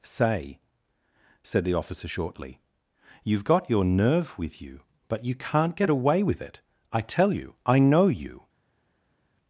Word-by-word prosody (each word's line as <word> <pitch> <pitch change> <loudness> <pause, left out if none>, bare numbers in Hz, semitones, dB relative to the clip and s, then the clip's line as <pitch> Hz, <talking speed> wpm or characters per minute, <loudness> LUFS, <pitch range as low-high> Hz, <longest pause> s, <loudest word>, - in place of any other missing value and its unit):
"Say," 110 - -2 0.8
said - - -1
the 90 - 0
officer 85 -3 -5
shortly, 65 -1 -8 0.6
"you've 105 -1 -1
got 170 -2 +2
your 105 -5 +2
nerve 115 - +2
with 80 -4 -9
you! 65 -1 -16 0.3
But 110 +2 -5
you 125 - -2
can't 155 +5 0
get 200 -4 +1
away 145 +6 +3
with 185 - -1
it! - - -14 0.3
I 115 - 0
tell 180 - +2
you, - - -9
I 125 +2 +5
know 155 +8 +7
you! - - -5
125 Hz, 150 wpm, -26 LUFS, 95-160 Hz, 0.8 s, know